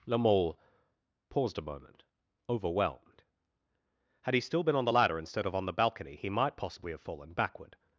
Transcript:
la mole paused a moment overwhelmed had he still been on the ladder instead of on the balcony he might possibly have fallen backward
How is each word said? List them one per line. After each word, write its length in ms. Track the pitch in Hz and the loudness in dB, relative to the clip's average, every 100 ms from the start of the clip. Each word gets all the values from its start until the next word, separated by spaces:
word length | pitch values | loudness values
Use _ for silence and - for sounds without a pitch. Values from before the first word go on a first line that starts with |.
la 120 | - 120 | 0 2
mole 400 | 113 101 85 - _ _ _ _ _ _ _ | 6 6 4 -4 _ _ _ _ _ _ _
paused 280 | 143 120 - | -2 -2 -4
a 60 | |
moment 400 | 76 71 - - _ _ _ _ - | -8 -12 -14 -20 _ _ _ _ -6
overwhelmed 720 | 120 90 90 92 64 - - _ _ _ _ _ _ _ _ _ _ | -2 0 2 0 -2 -20 -20 _ _ _ _ _ _ _ _ _ _
had 100 | - | -2
he 60 | 123 | -2
still 240 | - 165 | 0 0
been 120 | 160 | 2
on 100 | 143 | 2
the 80 | 120 | 4
ladder 280 | 117 107 80 | 4 4 2
instead 260 | 80 - | -4 -4
of 100 | 98 92 | -2 -2
on 100 | 95 | -2
the 80 | |
balcony 420 | 87 113 - 76 73 | 2 0 0 -14 -8
he 140 | 98 | -4
might 280 | 104 139 - | 0 -2 -2
possibly 340 | 90 - 87 | -8 -8 -10
have 100 | 78 | -8
fallen 300 | - 78 73 | -10 -10 -8
backward 440 | 85 110 - - - _ | -4 -4 -4 -20 -20 _